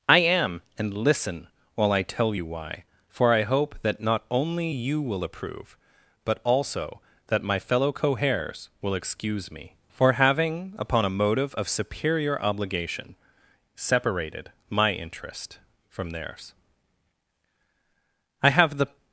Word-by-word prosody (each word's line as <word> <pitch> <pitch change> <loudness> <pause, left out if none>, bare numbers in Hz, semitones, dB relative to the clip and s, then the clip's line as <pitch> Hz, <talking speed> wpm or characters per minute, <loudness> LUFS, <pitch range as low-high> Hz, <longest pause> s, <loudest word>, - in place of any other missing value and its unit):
I 170 - +12
am; 170 - +3 0.2
and 105 -2 -4
listen, 105 - +1 0.3
while 105 -1 +3
I 100 -1 +3
tell 110 +2 -1
you 90 -4 -4
why, 80 -1 -9 0.2
for 120 -1 +4
I 110 -1 +5
hope 135 +6 0
that 105 -1 -1
not 110 0 0
only 165 +6 0
you 145 +1 -2
will 105 -11 -3
approve, - - -10 0.5
but 110 - -1
also 125 +3 0 0.3
that - - +1
my 100 -1 0
fellow 125 +7 +1
coheirs 140 -6 -1
will 100 -1 -2
excuse 100 +1 -4
me 80 +4 -16
for 130 +1 +5
having, 160 +8 +2
upon 115 -4 +1
a - - -1
motive 105 +8 +1
of 105 -4 -4
superior 150 - -1
obligation, 100 -5 -3 0.6
separated 80 -3 -1 0.2
my 105 0 +3
interest 85 -3 -10 0.3
from 95 -3 -8
theirs. 80 -1 -10 1.9
I 140 - +9
have 155 -1 +5
the 140 0 0
110 Hz, 135 wpm, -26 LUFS, 95-140 Hz, 1.9 s, I